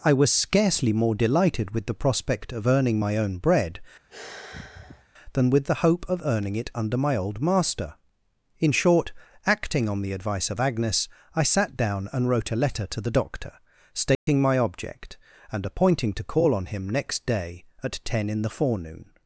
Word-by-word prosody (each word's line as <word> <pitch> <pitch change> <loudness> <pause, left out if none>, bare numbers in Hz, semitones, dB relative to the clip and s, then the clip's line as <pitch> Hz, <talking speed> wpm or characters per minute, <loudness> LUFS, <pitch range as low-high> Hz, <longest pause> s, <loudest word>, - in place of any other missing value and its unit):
I 150 -3 +6
was 140 +1 +5
scarcely 190 - +3
more 115 +1 +2
delighted 120 - +2
with 115 - -4
the - - -3
prospect 125 -7 -1
of 115 -4 -7
earning 125 -3 +3
my 105 0 0
own 100 -4 -1
bread, 90 - +1 1.5
than 130 -2 +3
with 140 +1 +4
the - - -1
hope 170 +1 +3
of 180 -1 -1
earning 105 -6 -1
it 115 - -5
under 115 +1 -2
my 140 -1 +1
old 105 +3 -5
master; 180 +1 0 0.6
in 160 -2 +3
short, 170 +4 +4 0.3
acting 160 - +1
on 100 -1 -3
the 95 0 -5
advice 95 -1 -2
of - - -5
Agnes, 115 -7 +1 0.3
I 160 - +2
sat 200 +8 +3
down 100 -4 -2
and 125 -2 0
wrote 120 -2 0
a 115 - -1
letter 120 -8 -1
to - - -6
the - - -5
Doctor, - - -3 0.4
stating 140 +1 +2
my 135 -1 +4
object, 115 -7 -5 0.3
and 100 -2 -5
appointing 140 - +2
to 110 - -9
call 160 -4 +3
on 95 -2 -4
him 100 -2 -7
next 135 +7 -2
day 90 -7 -4 0.2
at - - -5
ten 105 -2 -2
in 110 0 -3
the 110 - -2
forenoon. 105 - -4
120 Hz, 180 wpm, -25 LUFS, 105-145 Hz, 1.5 s, I